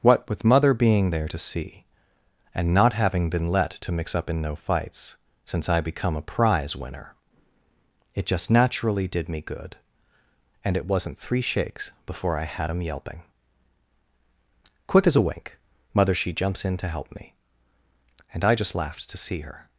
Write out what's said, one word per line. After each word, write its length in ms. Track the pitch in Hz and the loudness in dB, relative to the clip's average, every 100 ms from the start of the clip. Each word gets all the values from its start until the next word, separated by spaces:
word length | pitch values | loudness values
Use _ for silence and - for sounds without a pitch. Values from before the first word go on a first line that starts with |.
What 260 | 120 123 - | 6 4 0
with 160 | 104 | 0
mother 300 | 110 131 139 | 4 6 4
being 380 | 117 117 107 95 | 4 4 4 2
there 180 | 82 78 | 0 -4
to 100 | - | -2
see, 460 | - 85 78 - _ _ _ _ _ _ _ | -2 -2 -8 -14 _ _ _ _ _ _ _
and 180 | - 85 | -2 2
not 200 | 90 117 | 4 4
having 360 | 113 101 90 85 | 4 0 2 0
been 200 | 85 85 | 0 2
let 220 | 95 80 - | 2 0 -4
to 100 | - | -4
mix 240 | 82 82 | -4 -2
up 140 | 87 82 | -4 -2
in 140 | 82 | -4
no 120 | 78 | -4
fights 640 | 73 - 85 - - - - _ _ - | -6 -2 -2 -2 -8 -8 -10 _ _ -6
since 220 | 87 87 | -4 0
I 120 | 85 | 0
become 340 | 80 - 92 | 0 -4 -2
a 60 | 78 | -2
prize 540 | - - 113 90 71 | -6 0 2 2 -2
winner, 400 | - 65 - - _ _ _ _ _ _ _ _ _ _ | -8 -8 -12 -16 _ _ _ _ _ _ _ _ _ _
it 140 | - - | -8 -2
just 240 | 90 - | -2 4
naturally 560 | 117 123 - 113 101 95 | 4 4 2 -2 0 -2
did 200 | 87 80 | -4 -4
me 140 | 80 | -8
good, 340 | - - 80 - _ _ _ _ _ _ _ _ | -8 -10 -10 -18 _ _ _ _ _ _ _ _
and 140 | 101 90 | -2 -2
it 100 | 92 | 0
wasn't 300 | 95 87 69 | 0 0 -8
three 240 | - 123 | -4 -2
shakes 520 | 123 - 80 - - _ | 0 -2 -4 -6 -12 _
before 320 | - 82 90 78 | -12 -4 -2 -2
I 80 | |
had 260 | 78 - 80 | -4 -4 -4
'em 140 | 85 | -2
yelping. 400 | 85 71 - 80 - _ _ _ _ _ _ _ _ _ _ _ _ _ _ _ - | -4 -6 -10 -16 -18 _ _ _ _ _ _ _ _ _ _ _ _ _ _ _ 4
Quick 180 | 190 185 | 6 6
as 100 | 131 | 4
a 40 | |
wink, 380 | 87 - - - _ _ _ | 2 -4 -14 -20 _ _ _
mother 220 | 104 95 | 2 4
she 180 | 90 90 | 2 -2
jumps 320 | 85 98 92 | -2 -2 -2
in 120 | 95 92 | -2 -2
to 100 | 87 | -4
help 260 | 80 - | -6 -8
me, 200 | - - _ _ _ _ _ _ _ _ _ _ | -16 -18 _ _ _ _ _ _ _ _ _ _
and 100 | 87 | 0
I 140 | 98 117 | 2 2
just 180 | 101 | 2
laughed 340 | 90 76 - - | 0 -6 -8 -10
to 60 | - | -4
see 240 | - 87 | -4 -4
her. 280 | 71 - - | -8 -16 -20